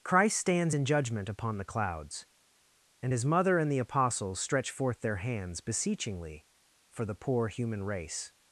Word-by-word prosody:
Christ 190 +4 +6
stands 175 -4 +3
in 145 -2 +2
judgment 120 -8 +1
upon 110 0 -4
the 100 - -6
clouds, 85 -10 -4 0.8
and 130 +1 0
his 125 0 +1
Mother 180 +4 +5
and 155 -3 +2
the 135 - +2
Apostles 115 -7 +1
stretch 135 -2 +1
forth 125 -4 -2
their 110 -3 -1
hands 95 -6 -5
beseechingly 95 - -3 0.4
for 115 - -5
the 105 -1 -6
poor 120 +2 0
human 110 -1 -4
race. 95 -6 -5
115 Hz, 160 wpm, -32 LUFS, 100-140 Hz, 0.8 s, Christ